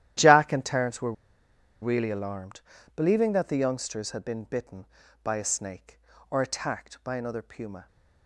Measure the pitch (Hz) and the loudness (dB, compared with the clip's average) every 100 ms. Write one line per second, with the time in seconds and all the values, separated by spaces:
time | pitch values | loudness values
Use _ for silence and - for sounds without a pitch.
0 | _ - 156 147 151 139 - 131 123 - | _ 6 10 10 8 -4 -2 -2 -2 -4
1 | 120 110 _ _ _ _ _ _ 113 120 | -6 -8 _ _ _ _ _ _ -2 0
2 | 113 104 101 98 95 - _ - - - | 0 -4 -6 -8 -12 -18 _ -20 -16 -2
3 | 160 214 226 196 - 139 131 131 - 110 | 2 4 2 0 0 0 0 -2 -6 -8
4 | 104 113 110 113 104 123 - 95 95 - | -8 -8 -6 -8 -4 -6 -6 -18 -18 -20
5 | - _ 113 110 104 - 98 92 - - | -20 _ -4 -4 -2 -4 -6 -12 -20 -20
6 | _ - - 135 127 - 151 110 - - | _ -20 -4 -2 -2 -4 -6 -6 -10 -14
7 | - 127 120 113 - - 110 92 - _ | -6 -6 -4 -8 -10 -12 -10 -12 -16 _
8 | _ _ | _ _